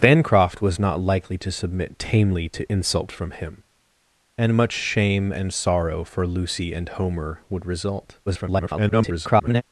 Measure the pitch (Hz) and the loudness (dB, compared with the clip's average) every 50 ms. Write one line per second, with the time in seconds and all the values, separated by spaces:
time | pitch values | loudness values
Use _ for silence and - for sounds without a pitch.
0 | - 123 151 165 156 - 110 98 92 90 - - 104 98 87 85 101 98 76 87 | 8 8 6 6 4 4 6 4 4 4 0 -2 -2 -2 0 2 0 0 0 0
1 | 95 95 98 95 - - 95 92 - 95 - - - 87 90 90 85 - - _ | 0 0 0 0 -2 -6 -10 -6 -6 -8 -6 -4 -6 -4 -2 -4 -4 -6 -6 _
2 | - - - 110 104 98 92 85 85 80 - - - - 104 98 87 - - 85 | -6 0 2 4 4 4 2 0 -2 -6 -6 -8 -6 -2 -2 -2 -2 0 -2 -2
3 | - - - - 92 95 - - 90 78 - - _ _ _ _ _ _ _ _ | -4 -4 -8 -10 -10 -10 -8 -10 -12 -12 -12 -16 _ _ _ _ _ _ _ _
4 | _ _ _ _ _ _ _ - 117 113 113 113 117 117 - - - - - 110 | _ _ _ _ _ _ _ 0 0 2 4 4 2 2 0 -6 -6 -2 0 2
5 | 104 101 98 98 98 98 80 - 95 92 - - - 101 90 87 85 82 80 80 | 2 2 2 2 0 -2 -2 -4 -4 -4 -4 -2 0 2 2 2 0 -2 -4 -4
6 | 82 - - 95 90 90 87 90 90 85 - - 90 85 - 87 87 - - - | -8 -6 -4 -2 -2 -2 -2 -2 -4 -4 -4 -6 -6 -6 -4 -6 -8 -8 -4 -4
7 | 95 92 87 82 78 78 80 - _ _ 98 90 - 90 90 82 - 101 98 98 | -2 -2 -2 -4 -6 -6 -10 -12 _ _ -8 -6 -4 -6 -6 -4 -4 -4 -4 -6
8 | - - - _ _ 101 90 - - 95 92 95 82 - 76 80 107 101 104 113 | -8 -14 -20 _ _ -4 -4 -4 -2 0 0 0 0 -2 0 0 2 2 4 2
9 | 110 - 87 82 - - 120 104 101 120 120 120 - _ | 2 2 -2 -6 -2 2 2 4 4 4 0 0 0 _